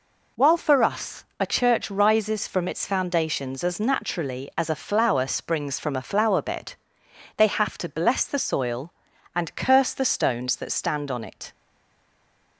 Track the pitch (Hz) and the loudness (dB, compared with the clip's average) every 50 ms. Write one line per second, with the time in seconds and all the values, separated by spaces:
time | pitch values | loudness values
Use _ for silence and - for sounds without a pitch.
0 | _ _ _ _ _ _ _ - 262 302 339 339 - - 294 262 233 151 127 - | _ _ _ _ _ _ _ 4 4 4 4 4 4 2 4 4 4 2 0 -4
1 | - - - - - _ _ _ - - - - 247 247 240 - - - 202 196 | -12 -12 -14 -18 -20 _ _ _ -2 -2 0 2 4 4 2 2 0 -4 0 4
2 | 202 214 220 226 202 208 220 214 - - - 185 170 175 - - - - 196 190 | 4 4 4 2 2 -2 -4 -4 -4 -2 -2 0 0 0 -4 -6 -4 -2 -2 -2
3 | 185 175 175 170 160 156 - - 139 127 131 131 - 180 170 - 214 240 277 - | 0 0 0 0 0 0 -4 -4 -4 -6 -6 -2 -2 -2 -2 0 0 0 0 -2
4 | - - - 185 151 131 127 131 135 - _ - 165 - 156 - - - 202 214 | -4 -6 -4 -4 -4 -2 -4 -6 -8 -6 _ -4 -2 -2 -2 -4 -2 -2 0 2
5 | 233 226 165 131 131 135 - - _ - 165 156 147 139 131 - - 156 135 131 | 2 4 2 2 0 0 -4 -6 _ -2 -2 -2 -2 -4 -6 -4 -2 -2 -2 -2
6 | 120 - - 202 220 220 202 156 - - 85 - - - - _ _ _ _ _ | -4 0 0 2 2 4 2 2 0 -2 -6 -6 -8 -14 -18 _ _ _ _ _
7 | _ _ - - - - _ - 214 202 - - 208 - - - - 160 _ 165 | _ _ -20 -20 -20 -18 _ 4 4 4 4 0 -2 -2 -2 -8 -8 -6 _ 2
8 | 170 214 262 - - - - 269 - - - 139 127 123 120 120 147 170 _ _ | 2 2 2 2 -2 -2 -2 -4 -2 -2 -2 0 0 0 -2 -4 -6 -10 _ _
9 | _ _ _ _ _ - _ 170 170 - _ - - - 262 269 262 - - - | _ _ _ _ _ -4 _ -2 -2 -2 _ -4 2 6 6 6 6 2 -2 -2
10 | 269 - - - 165 139 120 120 127 127 - - - - - - - 180 151 147 | -2 -2 0 0 0 0 0 0 -2 -4 -4 -6 -6 -6 -6 -4 -2 -2 -2 -2
11 | 147 135 131 120 110 - - _ - - _ _ _ _ _ _ _ _ _ _ | -2 -4 -4 -4 -4 -8 -12 _ -18 -18 _ _ _ _ _ _ _ _ _ _
12 | _ _ _ _ _ _ _ _ _ _ _ | _ _ _ _ _ _ _ _ _ _ _